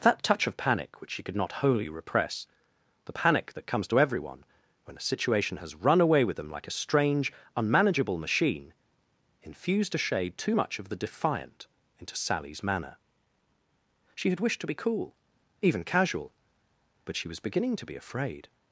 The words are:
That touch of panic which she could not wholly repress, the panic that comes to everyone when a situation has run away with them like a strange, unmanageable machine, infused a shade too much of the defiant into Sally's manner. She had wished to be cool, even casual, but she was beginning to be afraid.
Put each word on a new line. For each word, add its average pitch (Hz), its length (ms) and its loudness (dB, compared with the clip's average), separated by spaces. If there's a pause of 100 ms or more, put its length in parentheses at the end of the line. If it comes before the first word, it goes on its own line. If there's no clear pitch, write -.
That - 220 4
touch - 240 2
of 107 100 -4
panic 107 420 -2
which - 120 -12
she - 120 -10
could 95 120 -6
not 98 260 -2
wholly 120 260 4
repress, 80 600 -2 (580)
the - 80 -12
panic - 440 0
that - 120 -12
comes 104 220 -2
to 113 100 4
everyone 76 460 0 (400)
when 71 140 -18
a - 120 -6
situation 107 480 0
has 78 260 -12
run 165 180 6
away 156 220 6
with 92 120 0
them 76 140 -8
like 76 180 -10
a - 140 -6
strange, 143 500 2 (240)
unmanageable 123 600 2
machine, 78 560 -2 (680)
infused 196 540 -2
a - 20 -4
shade 92 380 -2
too 226 200 -2
much - 260 0
of 95 100 -12
the 101 60 -4
defiant 101 720 -4 (320)
into - 180 -12
Sally's 78 460 -4
manner. 92 340 -2 (1160)
She - 160 0
had 180 100 -2
wished 226 200 -2
to 160 60 -6
be 156 80 -4
cool, 226 380 -2 (480)
even 135 220 4
casual, 165 480 0 (720)
but - 100 -8
she - 140 -6
was 85 100 -10
beginning 220 360 -2
to - 100 -10
be 71 100 -12
afraid. 92 540 -8 (220)